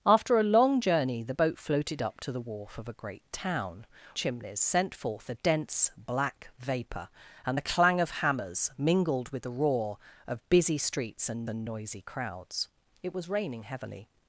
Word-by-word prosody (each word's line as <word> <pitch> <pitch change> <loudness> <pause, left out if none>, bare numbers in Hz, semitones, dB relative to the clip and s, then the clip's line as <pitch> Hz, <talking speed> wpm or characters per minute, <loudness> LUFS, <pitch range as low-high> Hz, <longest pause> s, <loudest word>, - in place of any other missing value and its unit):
After 220 +3 +7
a - - +5
long 245 +5 +6
journey 145 - +2
the 130 +3 -6
boat 160 +2 +2
floated 150 +1 -2
up - - -4
to 140 - -5
the 125 -1 -5
wharf 105 -2 -11
of 115 +1 -10
a - - -8
great - - -11
town, - - -4 0.3
chimneys 120 -5 -3
sent 180 +1 +3
forth 105 - -7
a 125 - -5
dense, 155 +4 +4
black - - -3
vapour, 125 -1 -5 0.4
and 130 +2 -2
the 145 - 0
clang 175 +4 +5
of 170 - +1
hammers 125 - +1
mingled 155 -5 +2
with 130 -2 -8
the 125 - -7
roar 120 -6 0 0.3
of 120 -2 -6
busy 175 -3 +6
streets 130 -6 -1
and 115 0 -6
and 110 0 -6
noisy 110 -3 -7
crowds. 95 -8 -5 0.3
It 180 - -6
was 180 -2 -7
raining 190 - -3
heavily. 115 -2 -11
130 Hz, 175 wpm, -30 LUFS, 115-170 Hz, 0.4 s, After